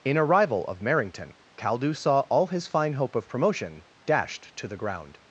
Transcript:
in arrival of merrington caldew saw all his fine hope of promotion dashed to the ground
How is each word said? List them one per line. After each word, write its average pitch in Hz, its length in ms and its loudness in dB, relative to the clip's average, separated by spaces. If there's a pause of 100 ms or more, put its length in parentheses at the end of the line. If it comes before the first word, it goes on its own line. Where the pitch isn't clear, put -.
in 143 140 2
arrival 156 480 4
of 92 140 -8
merrington 98 540 -2 (240)
caldew 120 380 -2
saw 139 260 2
all 147 260 2
his 180 180 -4
fine 151 280 0
hope 135 220 -2
of 113 140 -2
promotion 113 560 -2 (220)
dashed - 480 -2
to - 120 -10
the 101 80 -10
ground 92 440 -8 (100)